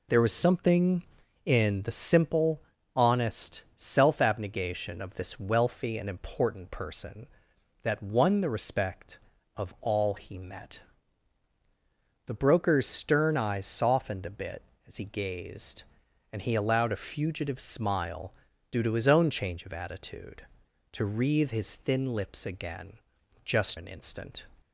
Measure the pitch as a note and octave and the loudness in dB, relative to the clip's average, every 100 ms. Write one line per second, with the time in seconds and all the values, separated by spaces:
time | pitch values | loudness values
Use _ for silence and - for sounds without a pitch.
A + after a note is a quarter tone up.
0 | _ A#2+ A#2 - F3 F3+ F3 F3 F3+ F3+ | _ 4 4 4 4 4 4 4 4 0
1 | - - _ _ - B2 G#2+ G2 G2 - | -4 -20 _ _ 2 4 4 0 0 0
2 | - E3+ D#3 D#3+ D#3+ D3+ _ _ _ C3 | 4 4 4 2 0 -2 _ _ _ 2
3 | A#2+ B2 A#2 - - - _ - - - | 4 4 0 -2 -4 -10 _ -6 0 6
4 | C#3+ D3 A#2+ A2 G#2 G#2 F2+ F2+ - F2+ | 4 6 0 0 -4 -4 -4 -4 -8 -10
5 | G2 - F2+ - G2 A2+ A#2+ - A#2+ A2+ | -10 -4 -6 -4 0 2 2 -2 -6 -4
6 | G2+ F#2 - - A#2+ - - - D#2+ - | -6 -8 -10 -2 -2 -2 -12 -10 -8 -8
7 | - G#2 B2 - _ _ _ _ A#2 G#2+ | -10 -14 -20 -20 _ _ _ _ -4 -4
8 | G2+ A2 D#3+ G#3 F3 G#2+ - - F#2+ - | -2 2 4 2 0 -2 -2 -2 -4 -6
9 | - - _ _ _ - G2 - A#2 G#2+ | -20 -20 _ _ _ -8 -8 -6 -2 0
10 | G#2 G2 - F#2+ F2+ F#2 - - - _ | 0 -2 -10 -14 -12 -14 -16 -20 -20 _
11 | _ _ _ _ _ _ _ _ _ _ | _ _ _ _ _ _ _ _ _ _
12 | _ _ - A2 C#3 F3 F3 D3 - - | _ _ -12 0 4 4 6 4 2 -4
13 | - D3 D#3 D3+ G#2+ G2+ - - A#2 C3 | 2 4 4 2 0 0 -2 0 2 2
14 | - G2 F2+ G2+ F2+ - _ _ - - | 0 -8 -8 -8 -10 -10 _ _ -10 -8
15 | G2+ G#2 F#2+ F2+ F#2 - - - - _ | -6 -4 -4 -6 -10 -8 -8 -8 -14 _
16 | _ _ _ A2 B2+ A2+ G#2 A2+ A#2+ G#2 | _ _ _ -6 -2 0 2 2 2 -2
17 | - - D#3 D#3 C#3 B2+ - - G#2+ F#2+ | -6 -4 -4 -2 -6 -2 -2 0 0 0
18 | E2+ D#2+ D#2+ - _ _ _ A#2+ A2 A2+ | -2 -8 -12 -16 _ _ _ -2 0 2
19 | A#2+ D#3 E3 - G2 E2+ G2+ E2+ F2 - | 6 6 4 0 -4 -8 -10 -10 -10 -10
20 | - - - - - - _ _ _ - | -12 -12 -16 -18 -20 -20 _ _ _ -4
21 | G#2 G#2+ C3 D3+ C#3+ A2 G#2 - - C3 | -4 0 0 2 0 0 -2 -2 -2 -2
22 | C3+ A2+ F#2+ - G#2+ F#2+ F2 F2+ F#2 G2+ | -2 -4 -4 -6 -6 -6 -10 -10 -14 -20
23 | _ _ _ _ - A#2 G2+ - F2+ - | _ _ _ _ 0 0 2 -4 -8 -6
24 | - - F#2 - - - _ | -6 -6 -10 -14 -16 -20 _